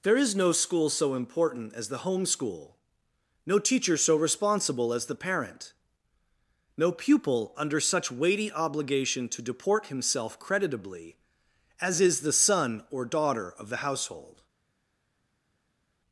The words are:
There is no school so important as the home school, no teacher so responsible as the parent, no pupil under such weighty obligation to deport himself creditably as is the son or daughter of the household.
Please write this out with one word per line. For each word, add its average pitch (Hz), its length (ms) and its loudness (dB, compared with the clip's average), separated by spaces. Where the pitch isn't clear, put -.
There 208 140 6
is 254 180 2
no 185 160 4
school 160 380 2
so 139 240 0
important 123 600 -2
as 113 160 -8
the 127 100 -6
home 185 260 -2
school, 90 520 -4
no 196 140 2
teacher 202 380 2
so 160 180 4
responsible 151 760 0
as 120 120 -2
the 143 100 -6
parent, 147 580 -6
no 165 160 2
pupil 143 640 2
under 151 240 -2
such - 320 0
weighty 190 400 0
obligation 139 760 -2
to - 140 -8
deport 190 460 -2
himself 123 520 -4
creditably 98 760 -4
as 180 180 0
is 175 200 6
the 143 120 0
son 135 580 2
or 127 160 -4
daughter 120 520 -2
of 107 120 -14
the 117 80 -4
household. 95 640 -6